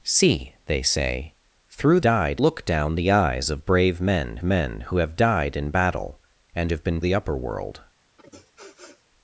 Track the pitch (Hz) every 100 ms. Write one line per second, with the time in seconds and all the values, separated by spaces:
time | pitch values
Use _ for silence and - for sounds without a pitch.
0 | - - 185 85 64 _ - 73 67 -
1 | 65 64 76 _ _ _ _ - 143 175
2 | 117 113 76 71 147 - - 80 76 82
3 | 87 101 82 64 71 71 - 90 92 85
4 | 95 90 62 55 87 95 67 55 60 90
5 | 80 80 117 98 71 73 73 92 90 60
6 | 50 - _ _ _ 87 85 82 - 82
7 | 90 95 - 69 62 50 50 - - _
8 | _ _ - - _ _ - _ - -
9 | _ _